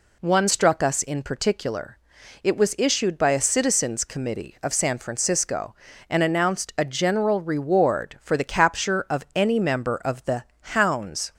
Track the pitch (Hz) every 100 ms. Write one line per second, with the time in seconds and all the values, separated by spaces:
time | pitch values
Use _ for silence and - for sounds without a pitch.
0 | _ _ 170 190 196 - 180 160 139 -
1 | - 147 139 131 214 202 127 104 - -
2 | _ - - - 196 180 208 - 269 -
3 | 202 160 147 139 - 254 254 160 131 113
4 | - 139 127 107 71 _ 135 - 147 120
5 | - 117 - 175 - 92 - _ - -
6 | - 165 160 170 180 190 - - 147 131
7 | 180 208 214 202 165 151 143 190 151 87
8 | 58 - - 147 135 - 170 - - 190
9 | - 147 - 180 208 233 170 131 123 117
10 | 131 123 - 120 - _ - 226 196 131
11 | 98 76 -